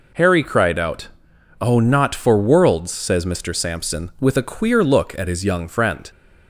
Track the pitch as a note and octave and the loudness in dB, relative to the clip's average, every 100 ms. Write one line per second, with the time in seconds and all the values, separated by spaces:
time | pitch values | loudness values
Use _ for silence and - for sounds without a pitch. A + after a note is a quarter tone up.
0 | _ - F3 F3+ - A#2+ F2+ E2+ E2 - | _ 0 2 2 2 0 2 0 -4 -6
1 | - - _ _ _ - A2+ A#2+ A#2 C#3+ | -14 -20 _ _ _ -6 0 2 4 2
2 | C#3 - B2+ G#2+ G#2 E3 E3 E2+ F2 - | 0 0 2 2 4 4 4 2 -4 -10
3 | - F#2 F2 F2 - E2 F2 E2+ - D#2+ | -2 -2 -2 -6 -6 -6 -6 -6 -8 -8
4 | F2 - C3 C3 - - A3 A#3+ D#3 C3+ | -10 -2 0 0 -4 -4 0 2 4 2
5 | - - F2+ F2 G2 F2 E2 - A2+ D2+ | 0 -6 -6 -2 -2 -4 -4 -2 -2 -4
6 | - _ _ _ | -14 _ _ _